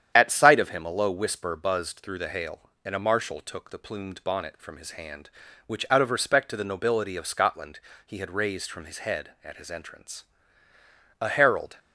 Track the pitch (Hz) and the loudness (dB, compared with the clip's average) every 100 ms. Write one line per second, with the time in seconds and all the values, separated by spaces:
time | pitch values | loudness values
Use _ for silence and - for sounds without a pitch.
0 | _ 117 117 - 147 135 98 87 82 92 | _ 6 6 8 8 8 2 -6 -6 0
1 | 104 90 107 - 90 80 95 92 85 - | 0 0 -4 -4 -6 -4 -2 -2 -4 -12
2 | - 92 82 87 80 82 _ _ 98 98 | -10 -8 -6 -6 -8 -10 _ _ -8 -2
3 | 107 113 - 76 - 92 - - - 104 | 2 2 0 -10 -10 -14 -12 -16 -10 -8
4 | 95 - 92 95 78 _ - 78 80 - | -8 -6 -4 -2 -4 _ -16 -14 -14 -14
5 | 80 73 73 - - - - 110 - 135 | -14 -14 -16 -20 -20 -20 -10 -8 2 4
6 | 127 120 - 139 - 107 98 98 113 113 | 4 0 2 2 2 -6 -4 -2 0 0
7 | 98 90 80 - 98 - 76 73 - - | 0 -6 -6 2 2 0 -14 -16 -20 -20
8 | _ 101 92 95 104 92 - 90 80 - | _ -10 -4 -2 -2 -2 -8 -10 -12 -10
9 | 110 82 - _ 76 - - 85 80 - | -6 -6 -6 _ -18 -16 -12 -12 -12 -18
10 | - - _ _ _ _ _ _ _ _ | -16 -16 _ _ _ _ _ _ _ _
11 | _ _ 110 - 143 98 - - _ | _ _ -2 6 6 6 -4 -16 _